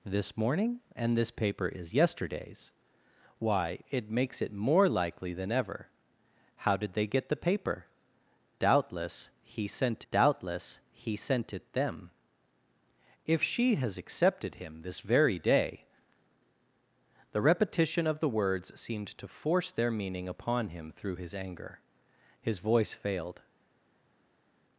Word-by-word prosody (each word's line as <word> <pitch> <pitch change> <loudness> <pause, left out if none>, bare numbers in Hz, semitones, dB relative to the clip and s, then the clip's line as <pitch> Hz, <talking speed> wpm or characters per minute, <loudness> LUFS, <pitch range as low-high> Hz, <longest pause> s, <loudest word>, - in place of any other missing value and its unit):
'This 100 0 -1
morning? 195 - +1 0.2
And 115 0 +1
this 115 -1 +2
paper 100 -4 -1
is 85 -2 -9
yesterday's. - - 0 0.7
Why, 95 -6 0
it 125 -6 -2
makes 125 +4 0
it - - -2
more 150 - +5
likely 90 - -2
than 95 +3 -5
ever. 130 +1 -2 0.7
How 100 - +3
did 105 -1 -5
they 105 -1 +1
get 130 +5 -1
the 150 - +2
paper? 185 +6 -1 0.7
Doubtless - - +2
he 105 -2 -5
sent 120 +1 -1
doubtless - - +2
he 110 -2 -5
sent 120 +2 -1
it - - -10
them. - - -2 1.2
If 160 0 +3
she 240 -1 +4
has 120 -9 -2
accepted - - +1
him 80 +1 -12
this 90 +1 -5
very 115 0 +4
day' 80 - +2 1.5
The 105 - 0
repetition 165 -1 +4
of 155 -1 0
the 155 - +3
words 95 -6 -1
seemed 105 -4 -4
to - - -11
force 180 +4 0
their 120 -9 +1
meaning 95 -4 -4
upon 120 +4 -2
him 80 -1 -11
through 95 -3 -6
his 90 0 -8
anger. 95 -3 -9 0.6
His 110 -4 -1
voice 110 +3 +3
failed. 90 -3 -5
110 Hz, 135 wpm, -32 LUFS, 95-135 Hz, 1.5 s, more